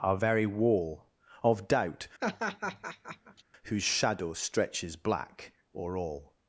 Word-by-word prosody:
Our 95 0 +3
very 110 +2 +3
wall 100 -7 +1 0.3
Of 115 -5 +4
doubt, - - +1 1.6
whose 105 -3 -2
shadow 80 0 +2
stretches 85 -3 -1
black 80 - -4 0.2
O'er 90 +1 -5
all. 75 -5 -7
95 Hz, 100 wpm, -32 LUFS, 85-110 Hz, 1.6 s, Of